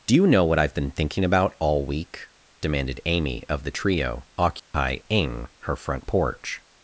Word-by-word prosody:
"Do - - +6
you 190 - +8
know 95 - +7
what 80 -1 +3
I've 75 -2 +3
been 70 -1 -3
thinking 80 +4 -1
about 95 +1 +4
all 75 -2 +2
week?" 75 +5 -7 0.3
demanded 70 -4 -2
Amy 80 -7 0
of 75 -1 -3
the 70 - -5
trio 70 -11 -1
occupy - - 0
ing 80 - 0
her - - -3
front - - -6
porch. - - -2
75 Hz, 175 wpm, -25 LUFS, 70-90 Hz, 0.3 s, you